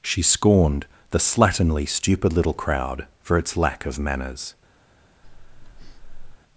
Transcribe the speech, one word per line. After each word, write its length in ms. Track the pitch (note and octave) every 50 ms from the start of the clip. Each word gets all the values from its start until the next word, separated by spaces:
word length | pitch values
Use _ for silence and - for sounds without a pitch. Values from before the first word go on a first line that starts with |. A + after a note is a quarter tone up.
| -
She 200 | - - F#2 E2+
scorned 640 | - - - - G#2 G#2 F#2+ E2+ D2+ D2 C#2+ - - _ _ _ _
the 80 | - D#2+
slatternly, 680 | - - - A#2 A2+ G2+ F#2+ - F#2 E2 D#2 D2 D2+
stupid 460 | - - - - F#2+ F#2+ F2+ - F#2 E2
little 220 | F2 E2 D#2 D2
crowd 500 | - - E2 D2 C2+ C2 C2 C2 C2+ - - _ _
for 160 | _ - F2
its 180 | E2+ D2+ - -
lack 300 | F2 E2 C#2+ - - -
of 140 | D2+ B1+ C2+
manners. 560 | C#2+ D2 C#2 C2 C2 C2 C2 - - - - _ _ _ _ _ _ _ _ _ _ _ _ _ _ - - - - - - - - - - - - - - - - - - - - - - - _ _ _